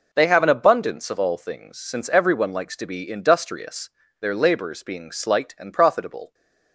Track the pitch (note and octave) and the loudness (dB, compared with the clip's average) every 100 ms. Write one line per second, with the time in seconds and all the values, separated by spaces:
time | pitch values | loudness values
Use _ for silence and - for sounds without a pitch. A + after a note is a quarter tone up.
0 | _ - D#3+ F3 D#3 C3 F#3 A#3+ B2 D#2+ | _ 2 4 4 4 6 6 4 0 -6
1 | - G2+ F#2 E2+ - C2+ G#1+ - - B2 | -8 -2 0 -2 -6 -12 -14 -16 -10 -8
2 | - F3 F3+ C3+ G2+ F#2 F2+ - - F2+ | 0 2 2 0 -2 -4 -8 -10 -10 -8
3 | F#2 G#2+ G2 E3+ - D2+ G1+ - - _ | -8 -2 2 2 2 -12 -12 -14 -14 _
4 | _ _ G#2 G2+ D#3+ E3 F2 D2+ - F2+ | _ _ -6 0 0 0 -4 -10 -12 -12
5 | D#2+ - A2+ G#2+ - - G2 G2+ E3 - | -10 -10 0 0 0 -16 -8 2 2 2
6 | F2 - - _ _ _ _ | -10 -14 -16 _ _ _ _